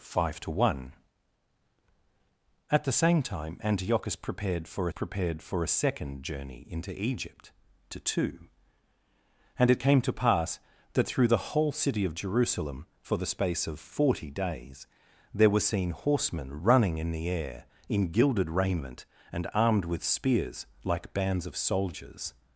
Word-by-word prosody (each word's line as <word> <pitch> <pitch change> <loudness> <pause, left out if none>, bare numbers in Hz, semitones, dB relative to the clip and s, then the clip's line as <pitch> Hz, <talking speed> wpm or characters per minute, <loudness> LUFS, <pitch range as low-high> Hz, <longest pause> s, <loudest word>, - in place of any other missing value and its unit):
Five 85 -2 -2
to - - -6
one. 80 - +1 1.8
At 150 0 +3
the 135 - +1
same 165 +4 +5
time 85 - -6
Antiochus 105 -3 0
prepared 90 -5 -4
for 90 -1 -3
prepared 85 -2 -4
for 85 -3 -2
a - - -4
second 70 -1 0
journey 65 -3 -8
into 85 +1 -7
Egypt. 120 +3 -5 0.4
To - - -9
two. - - -1 1.1
And 125 0 +6
it 125 - +5
came 135 +2 +6
to - - 0
pass, 115 -10 +2 0.3
that - - +3
through 120 -2 +3
the 115 -3 +3
whole 150 -1 +1
city 140 -10 +1
of 80 -4 -3
Jerusalem, 90 - -1 0.2
for - - -1
the - - -4
space 90 -5 0
of 80 -1 -7
forty 130 - 0
days, 65 0 -6 0.5
there 110 +1 +7
were 105 +1 +3
seen 95 -5 +1
horsemen 80 - -1
running 110 -5 +5
in 80 +1 -3
the 80 +2 -3
air, 85 -4 -5 0.2
in 100 -4 0
gilded 110 - +3
raiment, 85 -7 -2 0.3
and 85 0 -4
armed 110 -3 +4
with 85 -2 -4
spears, 130 -5 +1 0.2
like - - -3
bands 95 -2 -1
of - - -10
soldiers. 95 -3 -2
95 Hz, 150 wpm, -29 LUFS, 80-115 Hz, 1.8 s, there